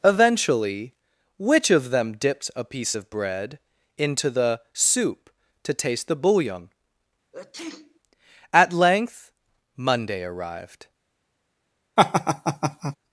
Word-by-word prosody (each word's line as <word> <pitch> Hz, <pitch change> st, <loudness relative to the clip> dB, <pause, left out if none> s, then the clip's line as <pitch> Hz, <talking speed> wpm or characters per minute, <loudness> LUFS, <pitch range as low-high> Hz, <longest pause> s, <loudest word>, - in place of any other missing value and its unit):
Eventually 130 Hz, -, +3 dB, 0.4 s
which 285 Hz, +11 st, +3 dB
of 130 Hz, -6 st, +4 dB
them 115 Hz, -4 st, -1 dB
dipped 140 Hz, +5 st, -2 dB
a 125 Hz, -, -6 dB
piece 120 Hz, -2 st, -4 dB
of 105 Hz, -4 st, -9 dB
bread 105 Hz, +6 st, -7 dB, 0.4 s
into 145 Hz, -1 st, 0 dB
the 120 Hz, -2 st, 0 dB
soup -, -, +2 dB, 0.3 s
to -, -, -3 dB
taste 120 Hz, -1 st, -3 dB
the 165 Hz, -, -1 dB
bouillon. 150 Hz, -, 0 dB, 1.8 s
At 175 Hz, -, +7 dB
length 180 Hz, +7 st, +2 dB, 0.4 s
Monday 120 Hz, -8 st, -2 dB
arrived. 90 Hz, -1 st, -12 dB
125 Hz, 90 wpm, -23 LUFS, 105-165 Hz, 1.8 s, At